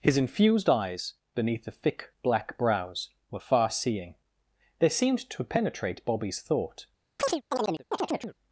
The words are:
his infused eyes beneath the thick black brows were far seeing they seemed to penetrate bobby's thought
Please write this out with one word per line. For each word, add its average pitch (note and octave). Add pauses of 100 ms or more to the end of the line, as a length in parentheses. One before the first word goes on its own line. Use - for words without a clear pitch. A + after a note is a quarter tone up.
his C#3
infused G#3
eyes G2 (220)
beneath A2+
the G#2
thick - (120)
black A2+
brows F#2+ (220)
were G2
far A#2
seeing F#2+ (640)
they E3
seemed B3+
to -
penetrate C#3
bobby's A2
thought - (1600)